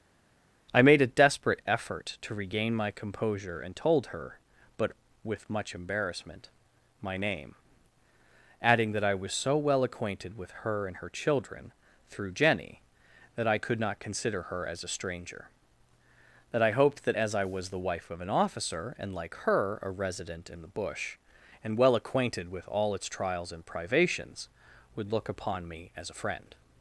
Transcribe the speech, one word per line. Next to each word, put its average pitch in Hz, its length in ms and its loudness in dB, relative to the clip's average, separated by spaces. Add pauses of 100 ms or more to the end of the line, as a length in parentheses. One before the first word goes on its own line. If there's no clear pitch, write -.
(720)
I 123 120 10
made 143 180 10
a 127 60 6
desperate - 580 4
effort - 560 -2
to - 140 -8
regain 107 400 -2
my 104 160 -2
composure, 98 680 -4
and 90 160 -10
told 151 320 2
her, 67 260 -10 (440)
but 110 140 0 (320)
with 107 260 -6
much 107 240 -4
embarrassment, 92 760 -6 (540)
my 95 160 -4
name; 87 380 -4 (1040)
adding 113 300 6
that 104 120 0
I 101 120 4
was 92 180 -6
so 139 240 0
well 143 260 2
acquainted 104 540 -4
with 90 140 -10 (100)
her 104 240 -2
and 92 120 -8
her 90 120 -10
children, - 640 -2 (400)
through 95 220 -6
Jenny, 107 480 2 (540)
that 113 120 0
I 107 100 4
could 113 220 -2
not 101 200 -2
consider 104 440 -4
her 90 240 -6
as 87 160 -8
a 90 100 -8
stranger; 87 560 -8 (1000)
that 113 100 2
I 110 80 6
hoped 139 340 4
that, 107 140 2
as 107 180 0
I 101 120 2
was 92 240 -4
the 92 160 -6
wife 87 260 -4
of 85 100 -8
an 90 100 -6
officer, 117 680 -2
and 101 160 -6
like 85 200 -8 (100)
her, 110 380 2
a 95 80 -4
resident 92 600 -6
in 85 120 -12
the - 160 -10
bush, - 380 -6 (460)
and 110 160 -2
well 127 160 8
acquainted 107 560 -2
with 90 160 -8
all 104 260 0
its 95 140 -6
trials 87 460 -4
and 82 120 -12
privations, - 840 0 (480)
would 104 160 -4
look 107 160 -2
upon 92 400 -4
me 82 260 -14
as - 160 -10
a - 80 -16
friend. - 380 -6 (240)